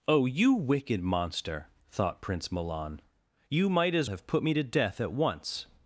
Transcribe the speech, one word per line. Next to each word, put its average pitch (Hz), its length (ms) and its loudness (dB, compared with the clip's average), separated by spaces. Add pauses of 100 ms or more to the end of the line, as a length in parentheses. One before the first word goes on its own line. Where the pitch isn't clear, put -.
'Oh, 151 180 4
you 190 300 4
wicked 139 460 0
monster!' 87 640 -2 (200)
thought - 340 -2
Prince 90 300 -6
Milan, 80 500 -6 (480)
'you 185 200 0
might 175 240 2
as 147 160 0
have 95 180 -8
put 156 180 0
me 156 100 0
to 151 100 0
death 120 360 0
at 95 120 -2
once. 127 540 -4 (200)